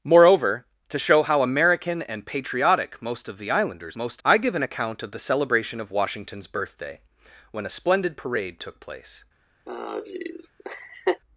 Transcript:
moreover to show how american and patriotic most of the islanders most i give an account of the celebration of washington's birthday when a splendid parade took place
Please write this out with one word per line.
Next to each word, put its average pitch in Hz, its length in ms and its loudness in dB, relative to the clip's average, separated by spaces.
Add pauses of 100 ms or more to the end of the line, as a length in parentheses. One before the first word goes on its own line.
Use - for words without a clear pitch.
moreover 156 600 8 (240)
to 151 80 -6
show 151 240 4
how 147 220 2
american 170 580 0
and 107 240 -8
patriotic 135 760 -2
most 117 280 -8
of 98 80 -12
the 101 140 -8
islanders 98 460 -4
most 117 280 -8
i 165 140 6
give 214 160 0
an 151 100 -2
account 117 400 -6
of 104 100 -12
the 110 80 -12
celebration 123 600 -2
of 104 100 -10
washington's 101 580 -4
birthday 82 520 -10 (520)
when 107 120 -8
a 92 60 -8
splendid 175 480 -2
parade 104 420 -8
took - 200 -14
place - 440 -16 (2250)